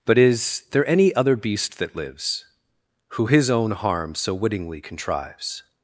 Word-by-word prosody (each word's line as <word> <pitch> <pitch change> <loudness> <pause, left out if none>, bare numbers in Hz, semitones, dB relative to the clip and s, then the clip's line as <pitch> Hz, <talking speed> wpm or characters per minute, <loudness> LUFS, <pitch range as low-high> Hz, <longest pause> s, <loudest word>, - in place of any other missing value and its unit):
But 115 - +4
is 125 -1 +4
there 140 +1 +2
any 185 +4 +5
other 130 +2 +3
beast 105 -3 -3
that - - -5
lives, - - -5 0.6
Who 115 - -2
his 145 0 +5
own 115 -3 +1
harm 85 -6 -3
so 95 - -2
wittingly 95 -6 -4
contrives? - - -7
115 Hz, 155 wpm, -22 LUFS, 100-130 Hz, 0.6 s, any